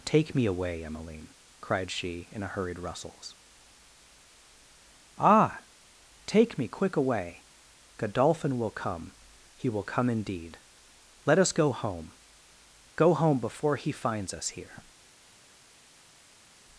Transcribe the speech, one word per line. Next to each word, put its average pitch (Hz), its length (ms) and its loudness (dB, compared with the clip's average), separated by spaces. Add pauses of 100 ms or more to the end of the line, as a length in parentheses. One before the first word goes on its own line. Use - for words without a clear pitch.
'Take 156 320 2
me 127 100 4
away, 90 380 -2
Emmeline!' 80 500 -12 (260)
cried 92 320 -4
she, 87 400 -8
in 110 100 -10
a 98 60 -6
hurried 90 320 -6
rustles - 560 -12 (1800)
'ah! 190 420 6 (640)
take 226 320 4
me 123 100 -2
quick - 280 -2
away! 113 480 0 (540)
Godolphin 131 600 2
will 113 120 -2
come, 82 420 -8 (440)
he - 120 -4
will 107 160 -2
come 123 260 0
indeed. 98 520 -4 (680)
Let 160 140 6
us 180 120 4
go 151 200 2
home 85 400 -6 (840)
go 160 200 6
home 147 240 4
before 135 360 0
he 143 160 -6
finds 107 440 -4
us - 140 -8
here!' - 340 -14 (2000)